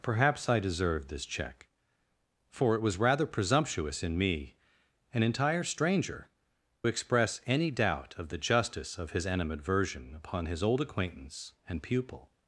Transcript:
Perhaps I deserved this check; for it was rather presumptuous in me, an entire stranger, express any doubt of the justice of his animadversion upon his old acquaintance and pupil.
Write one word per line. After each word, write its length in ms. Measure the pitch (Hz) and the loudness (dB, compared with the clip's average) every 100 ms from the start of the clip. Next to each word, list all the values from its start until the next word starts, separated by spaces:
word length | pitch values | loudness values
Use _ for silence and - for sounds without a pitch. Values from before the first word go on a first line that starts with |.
Perhaps 480 | - 110 139 139 - | 0 4 4 2 2
I 100 | 117 | 2
deserved 500 | 95 85 90 80 71 | 2 2 2 0 -2
this 160 | 73 - | -8 -6
check; 400 | - 67 - - _ _ _ _ _ _ _ _ | -6 -6 -10 -20 _ _ _ _ _ _ _ _
for 240 | - 123 | 2 4
it 80 | 110 | 4
was 160 | 110 90 | 2 4
rather 300 | 120 143 160 | 4 4 0
presumptuous 720 | - 95 139 151 - 76 - | -2 2 2 2 -2 -4 -2
in 160 | 85 82 | -2 2
me, 380 | 95 80 69 _ _ _ _ _ _ | 2 0 -4 _ _ _ _ _ _
an 80 | 120 | 0
entire 420 | 113 117 143 170 | 0 2 0 0
stranger, 680 | - - 160 190 - - - _ _ _ _ _ 120 | -4 -2 2 2 0 -8 -16 _ _ _ _ _ -2
express 540 | 113 - 120 110 - - | -2 2 4 4 0 -2
any 240 | 135 165 | 0 0
doubt 440 | 123 104 76 - - | 2 2 0 -6 -10
of 80 | 78 | -8
the 120 | 87 | -6
justice 600 | - 117 107 - - - | 2 2 2 -6 -10 -8
of 140 | 80 | -4
his 120 | 90 | -2
animadversion 920 | 90 92 80 78 76 95 92 71 65 78 | 0 -2 -2 -4 0 0 0 -4 -12 -14
upon 300 | - 90 82 | -6 -4 -4
his 180 | 85 | 0
old 160 | 104 131 | 0 0
acquaintance 720 | 143 - 90 - 69 - - _ - | -2 -2 -4 -4 -14 -14 -16 _ -8
and 120 | 85 | -8
pupil. 480 | - 127 127 - - _ | -2 -2 -2 -14 -18 _